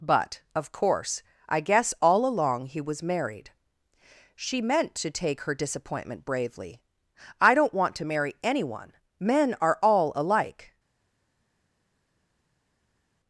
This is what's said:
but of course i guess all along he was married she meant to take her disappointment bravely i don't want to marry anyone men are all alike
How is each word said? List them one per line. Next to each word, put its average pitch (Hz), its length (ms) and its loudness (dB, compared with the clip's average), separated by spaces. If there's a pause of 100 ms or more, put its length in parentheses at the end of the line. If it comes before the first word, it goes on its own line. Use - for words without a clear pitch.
but 147 400 0 (140)
of 151 160 -4
course - 500 -2 (280)
i 156 120 0
guess 202 400 2
all 190 240 6
along 143 420 0
he 147 140 -8
was 151 220 -8
married 160 480 -6 (840)
she - 260 -6
meant 262 340 0
to - 160 -6
take 160 300 -4
her 147 140 -4
disappointment 135 720 -8
bravely 120 560 -6 (600)
i 208 120 6
don't 285 200 2
want 185 240 0
to 165 80 -6
marry 151 400 -2
anyone 139 500 -4 (260)
men 254 420 2
are 160 220 2
all 196 320 4
alike 180 600 -2 (2500)